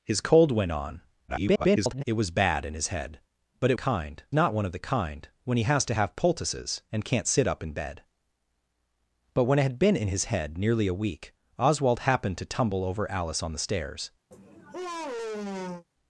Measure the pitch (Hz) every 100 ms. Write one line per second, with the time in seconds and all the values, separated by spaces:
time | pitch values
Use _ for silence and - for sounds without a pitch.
0 | - 107 - 160 165 110 90 76 71 71
1 | _ _ - 71 98 - 180 208 151 131
2 | 143 110 95 87 95 73 78 78 - 87
3 | 69 78 _ _ _ _ 127 123 - 104
4 | 76 76 _ 147 160 107 98 87 - 127
5 | 82 71 - _ - 120 110 143 - 110
6 | 101 - 175 160 - 65 62 - _ 110
7 | - 120 - - 113 80 82 76 71 69
8 | _ _ _ _ _ _ _ _ _ _
9 | _ _ _ - 123 143 135 123 196 185
10 | 104 95 - 104 76 82 107 117 98 90
11 | 107 76 - _ _ - 131 143 131 120
12 | - 127 107 90 92 - 117 95 92 92
13 | 98 98 82 80 82 78 - 98 71 73
14 | - _ _ - - - - 339 359 339
15 | 311 233 226 214 202 190 185 175 _ _